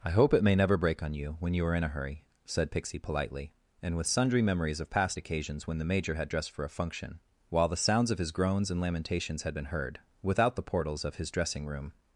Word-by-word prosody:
"I - - -2
hope 115 - +6
it - - +7
may 100 -2 +7
never 95 +1 +6
break 85 -2 +1
on 75 -1 -4
you 75 +1 -6
when 85 0 -1
you 90 -1 +1
are 85 0 +2
in 85 - +1
a 80 -2 -2
hurry," 70 +1 -7 0.2
said - - -1
Pixie - - -4
politely, 70 +3 -5 0.3
and 85 -2 -2
with 85 0 -2
sundry 125 +6 +4
memories 85 -8 +1
of - - -7
past - - +1
occasions 75 -2 -5
when 80 -1 -3
the 80 - -3
Major 95 -2 0
had 80 -2 -4
dressed - - -3
for 75 - -5
a - - -6
function, 85 +2 -6 0.3
while 85 0 +4
the 90 - -4
sounds 115 +4 +4
of 100 - -2
his 85 -3 -1
groans 95 +2 +1
and 90 0 -1
lamentations 85 -2 -2
had 80 -1 -5
been 75 -2 -7
heard - - -4 0.2
without 95 0 +3
the - - -4
portals 75 -2 -2
of - - -5
his - - -6
dressing 75 - -1
room. 70 -1 -8
85 Hz, 245 wpm, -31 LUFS, 75-95 Hz, 0.3 s, it